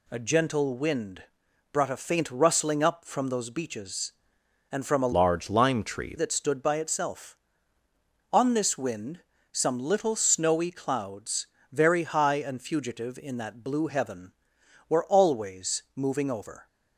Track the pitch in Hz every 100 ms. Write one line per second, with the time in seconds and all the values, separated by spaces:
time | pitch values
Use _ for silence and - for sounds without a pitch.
0 | _ 120 113 160 160 151 143 123 156 139
1 | 101 90 - _ _ _ _ 147 135 127
2 | - 170 147 123 160 - 156 147 156 165
3 | - - 135 127 120 117 165 113 95 -
4 | - _ _ _ _ _ _ 139 131 143
5 | 127 87 90 87 - 104 131 123 95 -
6 | 62 - 160 - 147 139 151 151 160 -
7 | 165 92 - _ _ _ _ _ _ _
8 | _ _ _ 202 247 226 196 - 131 110
9 | 113 175 _ _ _ - 143 123 135 208
10 | 226 220 - - 160 160 175 - - 127
11 | 98 101 110 - - _ _ 127 160 175
12 | 160 156 147 143 147 127 - 156 120 113
13 | 117 131 143 123 110 113 113 147 160 139
14 | 107 92 92 _ _ _ _ - _ 160
15 | - 196 185 123 98 92 92 - _ -
16 | 135 135 139 117 - - - _ _